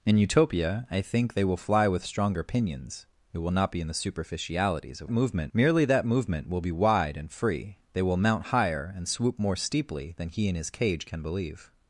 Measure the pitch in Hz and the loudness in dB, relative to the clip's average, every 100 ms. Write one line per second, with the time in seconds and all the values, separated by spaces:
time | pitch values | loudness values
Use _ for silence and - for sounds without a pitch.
0 | - 107 101 151 156 87 80 104 123 95 | 6 6 6 6 4 2 0 -2 -2 -4
1 | - 117 117 - 95 90 - 107 107 90 | 0 0 0 0 0 0 2 2 4 2
2 | - - 101 85 - 123 104 65 65 - | -2 -2 0 -2 -2 -2 -2 -4 -10 -14
3 | - _ _ 87 85 92 95 87 80 82 | -18 _ _ -6 0 0 0 -2 -4 -4
4 | 101 85 82 - - 85 98 80 - - | -4 -6 -8 -8 -4 0 0 0 -6 -14
5 | - 117 127 90 76 113 143 165 139 135 | -4 0 0 0 0 2 4 4 4 2
6 | 113 123 113 80 78 90 87 82 107 107 | 4 0 0 -4 -2 -2 -2 2 4 4
7 | 78 71 78 - 117 73 104 - _ 92 | 2 -4 -10 -2 0 0 -6 -14 _ 0
8 | 92 90 110 110 - 127 98 76 80 95 | 2 4 4 2 0 0 2 0 -6 -8
9 | 85 - 120 - 101 92 - 147 147 76 | -6 0 0 0 -2 -2 -2 -2 -2 -6
10 | 71 - 85 110 104 85 76 - 117 82 | -8 -8 -6 -2 -2 -2 -6 -2 0 0
11 | - 82 78 92 82 78 - _ | -4 -8 -4 -4 -4 -8 -18 _